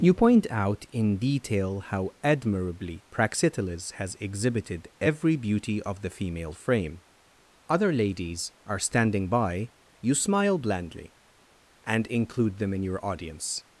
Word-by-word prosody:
You 180 Hz, +1 st, +9 dB
point 235 Hz, +1 st, +7 dB
out 105 Hz, -3 st, -1 dB
in 110 Hz, -4 st, +1 dB
detail 100 Hz, -6 st, 0 dB
how 95 Hz, 0 st, -4 dB
admirably 95 Hz, -, 0 dB
Praxiteles 90 Hz, -2 st, +1 dB
has 95 Hz, -2 st, -6 dB
exhibited 100 Hz, -4 st, -3 dB
every 155 Hz, +1 st, +3 dB
beauty 105 Hz, -4 st, -1 dB
of 100 Hz, -1 st, -7 dB
the 95 Hz, -, -4 dB
female 85 Hz, -4 st, -7 dB
frame. 90 Hz, -, -1 dB, 0.7 s
Other 175 Hz, +3 st, +4 dB
ladies 95 Hz, -, -1 dB
are -, -, -3 dB
standing 105 Hz, -5 st, +2 dB
by 110 Hz, -1 st, +1 dB, 0.3 s
you 130 Hz, +5 st, +3 dB
smile 200 Hz, +6 st, +4 dB
blandly, 95 Hz, -, -5 dB, 0.7 s
and 110 Hz, 0 st, +1 dB
include 115 Hz, -3 st, 0 dB
them 100 Hz, -2 st, -2 dB
in 95 Hz, -, -3 dB
your 95 Hz, +1 st, -4 dB
audience." 85 Hz, -5 st, -4 dB
105 Hz, 130 wpm, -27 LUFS, 95-125 Hz, 0.7 s, You